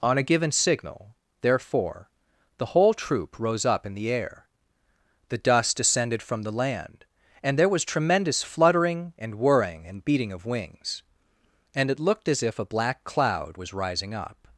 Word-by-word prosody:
On 125 +3 +3
a 140 - +3
given 165 +2 +2
signal, 105 -5 0 0.3
therefore, 125 +1 0 0.5
the - - -4
whole 200 +6 +6
troop 145 - -5
rose 115 -2 -2
up - - +1
in 100 - -9
the 105 +4 -4
air. 125 -2 -5 0.8
The - - -3
dust 120 -2 +3
descended 120 -3 +3
from 120 -1 -6
the 105 0 -6
land, 125 -1 -5 0.4
and 140 0 0
there 175 +4 +6
was 180 -5 +1
tremendous 160 -2 +2
fluttering 170 +1 +3
and 110 -1 -10
whirring 105 - +2
and 95 +2 -14
beating 135 -8 0
of 90 -2 -13
wings, 115 -9 -6 0.7
and 135 0 +1
it 135 - -3
looked 210 +6 0
as 150 -5 +2
if 115 -1 -2
a 110 - -3
black 115 +6 -2
cloud 80 +5 -1
was 90 +1 -12
rising 95 +2 -4
up. 105 - -11
120 Hz, 170 wpm, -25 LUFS, 105-155 Hz, 0.8 s, whole